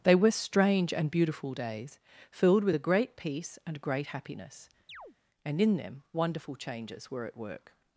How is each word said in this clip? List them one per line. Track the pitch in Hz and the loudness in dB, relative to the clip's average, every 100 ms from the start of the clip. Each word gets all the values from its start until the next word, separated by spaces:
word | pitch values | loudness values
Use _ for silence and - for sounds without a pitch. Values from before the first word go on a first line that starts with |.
They | 185 | 8
were | 180 214 | 6 6
strange | - - 196 196 196 175 | 2 0 2 4 4 0
and | - 151 | 0 0
beautiful | 170 165 151 139 | 2 0 0 -8
days, | 131 120 107 127 - _ - - | -6 -6 -8 -10 -16 _ -20 -20
filled | - 185 202 | 2 4 6
with | 202 | 4
a | 165 | 0
great | 151 190 254 - | 2 0 0 -6
peace | 165 143 170 - - | -8 -6 -8 -12 -10
and | 147 | -8
great | - 135 | -4 -4
happiness, | 143 135 - 143 - - - _ _ - 440 _ _ _ | -4 -10 -10 -14 -14 -18 -20 _ _ -20 -20 _ _ _
and | 147 151 | -6 0
in | 220 180 | 2 2
them | 95 139 _ | -4 -14 _
wonderful | 165 165 156 - 135 | -4 -2 -4 -10 -10
changes | - 117 110 110 - | -8 -8 -10 -14 -10
were | 127 113 | -8 -8
at | 117 | -10
work. | 107 - - _ _ | -12 -12 -16 _ _